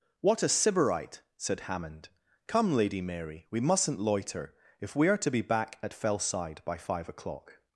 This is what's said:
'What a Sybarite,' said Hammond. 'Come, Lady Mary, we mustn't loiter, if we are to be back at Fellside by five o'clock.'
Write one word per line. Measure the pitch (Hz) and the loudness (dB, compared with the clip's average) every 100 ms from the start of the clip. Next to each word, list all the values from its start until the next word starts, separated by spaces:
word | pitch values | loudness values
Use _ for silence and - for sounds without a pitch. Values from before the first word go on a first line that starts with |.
| _ _ | _ _
'What | 190 220 | 2 2
a | 151 | 2
Sybarite,' | - 220 185 127 85 71 - _ _ | 4 4 4 4 2 -4 -16 _ _
said | - 95 | -4 -4
Hammond. | - 90 82 78 - _ _ _ - | -2 -6 -6 -12 -20 _ _ _ -2
'Come, | 226 214 | 2 4
Lady | 131 101 95 | 4 2 0
Mary, | 90 87 80 80 _ | -4 -6 -8 -10 _
we | 110 | 0
mustn't | 139 190 - 107 | 2 2 2 0
loiter, | 107 101 98 90 71 _ _ _ | 0 0 -2 -8 -10 _ _ _
if | 101 | -6
we | 139 165 | 2 2
are | 202 | 4
to | 147 | 2
be | 123 | 0
back | 101 113 110 - | 2 0 0 -6
at | 107 | -10
Fellside | - 110 104 - 95 82 80 | -2 0 0 -2 -2 -6 -8
by | - 87 | -8 -6
five | - 87 85 | -4 -4 -6
o'clock.' | - 90 69 - - _ | -10 -10 -10 -14 -20 _